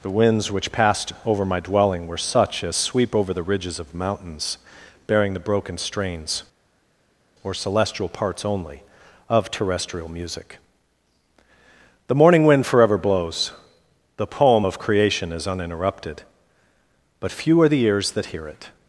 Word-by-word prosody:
The 95 - -8
winds 110 +1 +2
which 95 -1 -3
passed - - +1
over 105 -3 +1
my 90 -1 -2
dwelling 95 -1 +1
were 85 0 -9
such 85 +1 +1
as - - -4
sweep 125 -4 +1
over 100 -3 0
the 90 -1 -5
ridges 90 -2 -4
of 80 -1 -13
mountains, 90 -3 -5 0.5
bearing 105 -2 +2
the 90 - -7
broken 100 -2 -4
strains, 90 -5 -4 1.0
or 95 -1 -6
celestial 100 +2 -1
parts - - -5
only, 100 -6 -6 0.5
of 115 -3 +1
terrestrial 90 -4 -4
music. 85 0 -11 1.5
The 125 - 0
morning 160 +1 +8
wind 140 -4 +6
forever 115 -4 +5
blows, 90 -5 -1 0.6
the - - -4
poem 110 -4 +4
of 95 -1 -2
creation 100 -4 +1
is 85 +1 -7
uninterrupted; 95 0 -5 1.0
but - - -6
few 165 +1 +3
are 155 - +7
the 150 -3 +2
ears 100 -4 +2
that - - -5
hear 80 - -11
it. 75 - -16
95 Hz, 145 wpm, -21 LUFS, 85-105 Hz, 1.5 s, morning